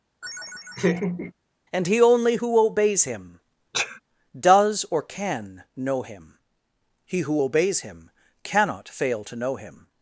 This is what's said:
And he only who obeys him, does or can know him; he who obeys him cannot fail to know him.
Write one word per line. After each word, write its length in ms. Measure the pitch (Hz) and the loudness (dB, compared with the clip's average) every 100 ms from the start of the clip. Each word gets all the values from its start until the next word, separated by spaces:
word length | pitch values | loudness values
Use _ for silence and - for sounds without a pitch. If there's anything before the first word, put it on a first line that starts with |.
| _ _ - - - - - - 185 175 190 175 - _ _ _ _ | _ _ -14 -12 -14 -16 -16 -2 -2 0 -4 -6 -12 _ _ _ _
And 140 | 180 175 | -4 0
he 140 | 226 | 6
only 360 | 233 240 233 | 6 6 2
who 260 | 240 240 226 | 0 2 4
obeys 420 | 220 190 214 202 135 | 4 2 2 2 -2
him, 340 | 110 90 87 _ _ _ - - - _ _ _ 135 | -4 -12 -20 _ _ _ -6 -6 -10 _ _ _ 0
does 460 | 175 196 208 208 - | 6 6 6 -2 -2
or 120 | 160 | -4
can 640 | - - 196 135 101 92 - | -4 -8 -4 -4 -6 -16 -18
know 280 | - 131 131 | -8 -4 -4
him; 360 | 113 98 80 _ _ _ _ _ _ _ | -6 -14 -18 _ _ _ _ _ _ _
he 160 | _ 185 | _ -4
who 220 | 143 151 | 0 0
obeys 400 | 135 151 190 180 | 2 2 2 -2
him 300 | 104 85 82 _ _ _ | -6 -16 -20 _ _ _
cannot 460 | - 202 196 98 - | -2 2 2 -2 -12
fail 340 | - 135 113 | -4 -2 -2
to 140 | 104 117 | -6 -6
know 180 | 127 | -4
him. 320 | 120 98 - _ _ | -6 -10 -18 _ _